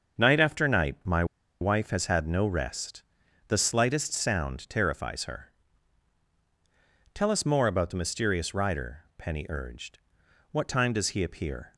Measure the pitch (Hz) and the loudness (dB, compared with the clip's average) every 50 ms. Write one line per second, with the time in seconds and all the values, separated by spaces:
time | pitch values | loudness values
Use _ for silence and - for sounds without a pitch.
0 | _ _ _ - 113 127 147 151 156 147 - - 156 139 123 92 78 69 67 _ | _ _ _ 4 6 6 8 6 4 2 2 0 0 2 4 4 2 2 -2 _
1 | _ 95 85 85 85 - _ _ _ _ _ _ 87 98 104 107 107 - - 92 | _ 0 2 2 2 2 _ _ _ _ _ _ 0 2 2 2 0 -2 -4 -4
2 | - - 92 82 76 80 85 92 104 104 90 78 65 - - - - - - - | 0 0 0 0 2 0 0 0 0 0 0 -2 -2 -4 -6 -10 -10 -10 -12 -18
3 | _ _ _ _ _ _ _ _ _ _ 107 101 - - - 117 117 123 139 151 | _ _ _ _ _ _ _ _ _ _ 0 2 2 2 2 2 2 2 2 -2
4 | - - - - - 123 107 87 73 67 65 - - _ - 110 101 80 65 - | -4 -4 -4 -2 0 0 0 0 0 -2 -6 -8 -12 _ -2 0 0 0 0 -2
5 | - 55 - - - - 60 - - _ _ _ _ _ _ _ _ _ _ _ | -6 -8 -8 -8 -8 -8 -10 -12 -14 _ _ _ _ _ _ _ _ _ _ _
6 | _ _ _ _ _ _ _ _ _ _ _ _ _ _ _ _ _ _ _ _ | _ _ _ _ _ _ _ _ _ _ _ _ _ _ _ _ _ _ _ _
7 | _ _ _ - 202 214 214 - - 147 147 143 127 107 90 92 87 87 - 90 | _ _ _ -2 0 0 2 0 2 2 2 4 4 4 4 2 0 0 -2 -4
8 | 85 - - - 117 104 95 85 80 - - 98 98 101 87 71 64 60 62 - | -4 -4 -2 0 0 0 2 0 -2 -2 -2 -2 0 0 -2 -2 -4 -8 -10 -16
9 | _ _ _ - - 85 78 76 - - 78 71 65 62 60 - - - - _ | _ _ _ -10 -6 -6 -4 -4 -4 -6 -6 -6 -6 -8 -12 -14 -14 -16 -16 _
10 | _ _ _ _ _ _ _ _ _ _ - 151 143 - - 131 123 120 110 107 | _ _ _ _ _ _ _ _ _ _ -4 -4 -4 -2 0 0 2 2 0 0
11 | 92 - - 104 87 80 - - 90 76 65 60 - - _ | -2 -2 -2 -2 -4 -4 -4 -6 -6 -6 -6 -8 -12 -16 _